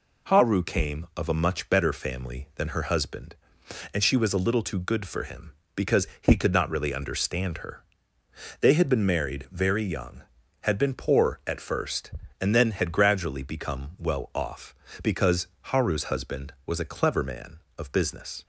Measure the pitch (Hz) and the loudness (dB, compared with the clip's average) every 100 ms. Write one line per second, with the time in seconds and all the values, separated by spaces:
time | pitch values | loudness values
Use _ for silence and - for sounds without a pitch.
0 | _ _ - 196 120 98 85 90 76 76 | _ _ 4 6 6 4 2 0 0 -2
1 | 80 - 82 80 85 - - 95 85 71 | -6 -6 -2 2 0 -2 2 2 2 -2
2 | 65 64 62 62 71 - 78 82 69 85 | -6 -6 -8 -8 -10 -6 -4 -4 -2 -2
3 | 71 50 62 - _ _ - - - 104 | -2 -8 -12 -18 _ _ -18 -16 -6 -2
4 | - 127 110 95 95 120 - 95 87 110 | 2 2 2 2 2 0 0 -4 -2 -4
5 | - 60 - 62 - _ _ - 101 107 | -2 -6 -8 -10 -16 _ _ -4 2 2
6 | - - - - 101 92 80 78 73 67 | 2 0 4 6 6 4 2 -2 -2 -2
7 | 69 65 - 90 92 80 - - _ _ | -4 -4 -4 -2 -2 -4 -10 -14 _ _
8 | _ _ _ - - - 120 151 151 120 | _ _ _ -18 -18 4 4 6 4 4
9 | 98 85 71 69 - 82 95 104 104 73 | 4 2 0 -6 -8 -2 0 0 -2 -4
10 | 58 - - _ _ _ - 104 139 127 | -8 -14 -20 _ _ _ -2 0 0 -2
11 | - 135 76 - - 78 - 71 - - | 4 4 4 0 -8 -8 -4 -4 -4 -8
12 | - - - _ 95 113 117 104 90 82 | -8 -14 -14 _ 2 4 4 0 -2 4
13 | 101 101 82 69 65 78 - 69 71 - | 4 4 -2 -6 -8 -6 -6 -6 -8 -4
14 | 82 71 58 69 60 - - _ - - | -2 -2 -4 -4 -4 -8 -18 _ -20 -4
15 | 110 98 95 87 - _ - 135 117 76 | -4 2 2 2 -4 _ -2 0 2 0
16 | - 67 65 67 67 - - 82 85 - | -2 -6 -4 -8 -10 -12 -6 -6 -6 0
17 | 160 98 65 58 - 78 _ - 76 95 | 0 2 -4 -8 -12 -20 _ -12 -2 0
18 | 78 - - - | 0 -6 -14 -14